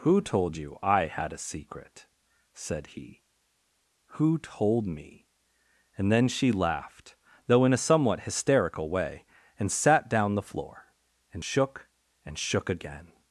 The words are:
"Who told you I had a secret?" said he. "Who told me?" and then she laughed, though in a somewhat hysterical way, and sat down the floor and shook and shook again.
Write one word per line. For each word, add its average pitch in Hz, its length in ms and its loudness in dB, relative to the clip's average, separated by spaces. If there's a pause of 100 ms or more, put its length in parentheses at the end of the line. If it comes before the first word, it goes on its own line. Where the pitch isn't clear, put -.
"Who 180 180 4
told 90 380 0
you 76 260 -12
I 98 260 2
had 78 260 -6
a - 120 -12
secret?" - 600 -14 (460)
said - 420 -10
he. - 300 -16 (880)
"Who 160 240 2
told 110 480 0
me?" 76 400 -10 (720)
and 98 120 0
then 120 200 4
she 123 240 0
laughed, 82 640 -4 (300)
though 123 180 6
in 131 80 4
a 123 120 0
somewhat 139 360 2
hysterical 95 680 0
way, 78 360 -4 (340)
and 98 100 -2
sat 147 380 2
down 104 280 0
the 98 140 -4
floor - 460 -12 (380)
and - 120 -10
shook - 460 -2 (380)
and 76 100 -10
shook - 320 -4
again. 82 420 -8 (200)